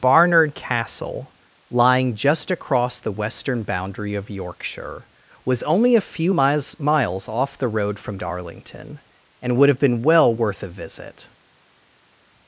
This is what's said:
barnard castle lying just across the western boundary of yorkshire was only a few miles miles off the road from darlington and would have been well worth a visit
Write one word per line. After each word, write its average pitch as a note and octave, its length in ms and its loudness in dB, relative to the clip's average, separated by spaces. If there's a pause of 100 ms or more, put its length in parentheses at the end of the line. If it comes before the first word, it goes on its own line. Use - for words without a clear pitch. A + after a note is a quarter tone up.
barnard D#3 540 4
castle - 760 -6 (380)
lying B2+ 460 4
just C#3+ 360 0
across - 480 -2
the A2 120 -4
western A2 500 -4
boundary G2+ 540 -4
of G2+ 160 -6
yorkshire F2+ 760 -10 (380)
was B2+ 180 0
only G#3+ 320 4
a G#3+ 60 4
few E3+ 320 -2
miles D3 480 0
miles C3 500 0
off A#2+ 280 -2
the B2+ 120 -2
road G#2 300 -2
from G2+ 180 -8
darlington F2+ 840 -10 (400)
and B2 160 0
would C#3 140 8
have C3 100 -2
been B2 220 2
well C#3+ 320 4
worth A2 280 -2
a F#2+ 60 -8
visit F2+ 600 -8 (1200)